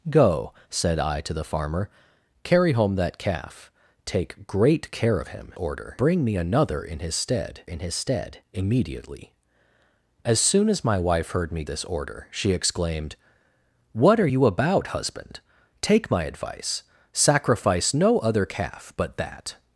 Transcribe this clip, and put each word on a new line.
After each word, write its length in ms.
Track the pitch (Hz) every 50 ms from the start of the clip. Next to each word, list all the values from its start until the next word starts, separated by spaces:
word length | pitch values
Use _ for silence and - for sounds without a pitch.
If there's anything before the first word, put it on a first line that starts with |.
| _ 160
"Go," 440 | 139 156 131 98 82 65 55 - _ - _ _
said 260 | - - - 90 82
I 240 | 78 71 78 76 76
to 120 | - - 82
the 100 | 78 78
farmer, 480 | - - 80 73 73 78 90 107 - _ _ _ _ _ _ _ _ _ _
"carry 300 | _ - 175 180 180 170
home 240 | 131 117 107 98 98
that 240 | 92 90 80 - -
calf, 520 | - 101 87 76 - - - - - - _ _ _ _ _ _ _
take 440 | - - 95 82 - - - 101
great 420 | - - 95 107 143 165 - - -
care 300 | - - - 117 107 80
of 80 | 64
him, 260 | - - - - - -
order 440 | - 90 76 71 - 53 55 -
bring 280 | - 117 156 185 180 139
me 120 | 113 104
another 480 | 90 85 85 101 143 147 - - 69 -
in 160 | 82 82 78
his 160 | 87 82 -
stead 460 | - - - 131 101 62 - - - -
in 160 | - 87 82
his 160 | 92 85 -
stead 440 | - - - 131 90 - - - - _ _
immediately." 800 | - 92 92 98 120 123 95 80 67 62 - - 71 - - _ _ _ _ _ _ _ _ _ _ _ _ _ _ _ _ _ _ _ _
As 140 | 117 117 -
soon 280 | - - - 196 208
as 160 | 220 202 - -
my 140 | 117 104 92
wife 320 | 85 87 87 85 82 -
heard 220 | - 92 87 78
me 120 | 82 82 73
this 180 | 69 71 - -
order, 440 | - 90 76 71 - 52 - - _
she 220 | - - - 101
exclaimed, 640 | 92 82 - - - 87 87 85 80 78 78 71 - _ _ _ _ _ _ _ _ _ _ _ _ _ _ _ _
"What 260 | 110 123 185 226 226
are 80 | 196
you 200 | 143 127 131 135
about, 440 | 113 90 - 123 170 196 160 - -
husband? 500 | - 73 - - _ - - - - - _ _ _ _ _ _ _ _
Take 300 | - - 208 220 226 -
my 140 | 107 90 80
advice, 580 | 69 65 - - - - - - - - - - _ _ _ _ _ _
sacrifice 800 | - - - 143 147 - - 120 - - 120 - 87 - - -
no 260 | 143 180 220 247 208
other 260 | - 113 107 107 95
calf 480 | - - - 95 - - - - - _
but 200 | - 87 80 -
that." 380 | - 82 - 73 69 _ - - _ _ _ _